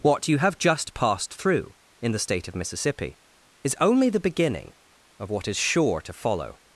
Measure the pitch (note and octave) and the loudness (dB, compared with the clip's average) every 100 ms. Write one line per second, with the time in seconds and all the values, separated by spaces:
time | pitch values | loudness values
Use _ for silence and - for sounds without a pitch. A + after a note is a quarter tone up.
0 | D3+ C#3+ - D3 F#3+ E3 E3+ D#3 - - | 4 2 2 2 2 2 2 2 -4 -2
1 | A#2 G2 - - F#3+ D3+ - - _ _ | 0 0 -4 -4 0 0 -2 -16 _ _
2 | A#2 G#2+ - F#2 F2+ F2+ F2 - D3 - | -2 -2 -2 -4 -4 -6 -6 -4 -4 -4
3 | C#2+ - _ _ _ _ C#3 - F#3 B3+ | -8 -8 _ _ _ _ -6 2 4 4
4 | C4 G3+ F#3 - D#3+ F2 - - _ _ | 4 2 0 0 0 0 -8 -20 _ _
5 | _ _ G2+ G#2 G2 G2 - E3+ C#3+ D#2+ | _ _ -6 -4 -4 -4 0 2 2 0
6 | - F2 A#2+ F#2 B1 - _ | -6 -6 -2 -2 -4 -12 _